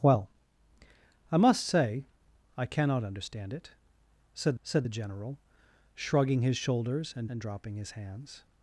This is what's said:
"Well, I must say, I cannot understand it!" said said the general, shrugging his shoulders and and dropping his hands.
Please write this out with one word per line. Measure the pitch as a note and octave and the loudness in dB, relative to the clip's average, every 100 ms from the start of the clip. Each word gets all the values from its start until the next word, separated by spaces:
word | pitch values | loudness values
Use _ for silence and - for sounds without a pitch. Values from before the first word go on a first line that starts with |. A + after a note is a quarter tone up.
"Well, | C#3+ C3+ - _ _ _ _ _ - _ _ _ _ | 6 4 0 _ _ _ _ _ -20 _ _ _ _
I | E3 | 4
must | A#3+ - | 6 4
say, | - F3+ A#2+ A#2+ - _ _ _ _ - | 2 2 2 -2 -10 _ _ _ _ -8
I | |
cannot | B2 - D3 C3 | -4 0 2 0
understand | G#2 G2 - A2 G2 | -2 -8 -10 -10 -10
it!" | C#3+ - _ _ _ _ _ _ | -10 -12 _ _ _ _ _ _
said | - D#3+ B2 | -2 -2 -2
said | - D#3 | -2 0
the | B2 | 0
general, | A2 G#2 G2 A2 C#3+ _ _ _ _ _ | -6 -6 -8 -10 -12 _ _ _ _ _
shrugging | - - D3 C3+ C3 | -12 2 4 4 4
his | B2+ A#2+ | 2 2
shoulders | - B2 A#2+ C#3 D#3+ B2+ | 0 0 0 -2 -4 -6
and | A2+ | -6
and | A#2+ | -6
dropping | A2+ G2+ A2+ G#2 | -6 -8 -8 -8
his | G2+ | -8
hands. | A2 G2 G2 C#3+ - _ _ | -10 -10 -12 -14 -20 _ _